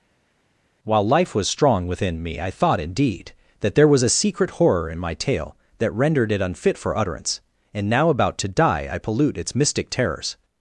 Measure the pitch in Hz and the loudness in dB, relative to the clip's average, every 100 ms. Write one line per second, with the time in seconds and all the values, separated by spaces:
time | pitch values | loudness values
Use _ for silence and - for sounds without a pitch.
0 | _ _ _ _ _ _ _ _ 107 107 | _ _ _ _ _ _ _ _ 0 2
1 | 101 151 185 110 90 - 147 101 87 87 | 4 2 2 0 -2 2 2 4 0 -2
2 | 98 80 85 73 87 - 175 107 80 92 | -2 -4 -6 -6 -8 0 0 0 -4 0
3 | 139 82 - - _ _ 104 147 151 143 | -2 -2 -12 -20 _ _ 0 4 6 6
4 | 117 - 208 - 190 - 170 92 80 82 | 4 2 -2 -2 -4 2 2 2 -2 -6
5 | 87 82 - 104 71 _ _ _ 110 107 | -6 -4 -4 -4 -6 _ _ _ -4 0
6 | 147 151 107 101 92 90 196 - - 82 | 0 2 2 0 -2 0 -2 -2 -4 -2
7 | 98 67 - - _ _ _ 107 101 120 | -2 -4 -8 -8 _ _ _ -6 0 2
8 | 165 123 95 - 101 95 160 80 69 90 | 2 2 0 0 -4 2 2 0 -4 -6
9 | - 110 147 - 82 120 147 - - - | -4 0 0 -2 -4 0 0 -2 -4 -2
10 | 110 69 - - _ _ | -2 -2 -8 -12 _ _